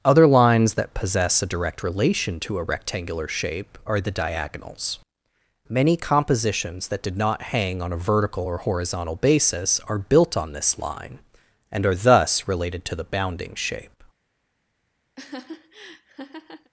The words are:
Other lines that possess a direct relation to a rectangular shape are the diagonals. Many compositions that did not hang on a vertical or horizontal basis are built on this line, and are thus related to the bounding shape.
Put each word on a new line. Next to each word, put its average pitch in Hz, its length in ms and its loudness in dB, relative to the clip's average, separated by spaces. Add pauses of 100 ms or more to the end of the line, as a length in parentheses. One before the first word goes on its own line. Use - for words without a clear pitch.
Other 147 220 8
lines 120 480 6
that - 220 -4
possess 92 480 0
a 98 40 -4
direct 87 380 -4
relation 95 560 -2
to - 160 -6
a 87 80 -4
rectangular 82 640 -6
shape - 580 -6
are 107 140 0
the 98 120 -4
diagonals. - 840 -6 (720)
Many 143 300 2
compositions 110 920 0
that 98 140 -6
did 92 160 -4
not 107 340 -2
hang 92 300 -2
on 87 100 -4
a 85 60 -4
vertical 101 460 0
or 90 160 -4
horizontal 87 580 -4
basis 127 720 2
are 107 100 -2
built 147 380 4
on 78 160 -4
this - 260 -4
line, - 400 -10 (540)
and 101 120 -2
are 95 120 4
thus 104 500 4
related 87 400 -4
to 92 100 -6
the 85 80 -8
bounding 95 520 -6
shape. - 480 -8 (2750)